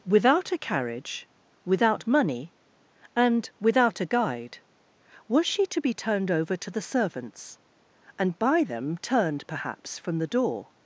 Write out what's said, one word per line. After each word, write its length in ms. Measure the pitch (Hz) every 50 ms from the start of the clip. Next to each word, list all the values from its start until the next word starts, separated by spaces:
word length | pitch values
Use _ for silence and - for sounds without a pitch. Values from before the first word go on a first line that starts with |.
| _
Without 460 | 180 196 208 190 247 285 359 359 -
a 60 | 370
carriage, 720 | - - - 190 139 123 120 117 123 - - - - - _ _ _ _ _ _ _ _
without 440 | 180 190 180 233 226 220 - -
money, 480 | 226 254 302 240 160 127 120 143 170 _ _ _ _ _ _ _ _ _ _ - - _
and 360 | 240 247 240 233 233 - - _ _
without 420 | 202 226 214 262 247 226 - -
a 60 | 190
guide, 500 | - - 240 226 160 123 120 117 120 - - _ _ _ _ _ _ _ _ _ _ - - _
was 180 | - 220 302 339
she 220 | - - - 392
to 140 | - - 330
be 120 | - 262 226
turned 380 | - - 226 208 196 190 185
over 260 | 180 160 160 - 190
to 140 | 175 - 196
the 100 | 180 220
servants? 800 | - - - 254 220 180 - 127 120 113 _ - - - - _ _ _ _ _ _ _ _ _ _ - _ -
and 180 | 196 185 170
by 260 | _ 220 254 302 349 302
them 340 | 175 123 117 127 147 170
turned, 500 | 165 - - 262 269 196 160 147 139 -
perhaps, 500 | - - - - 131 113 _ - - -
from 220 | - - 185 165 160
the 80 | 160
door? 460 | 151 - 247 262 180 120 101 - _ _ _ _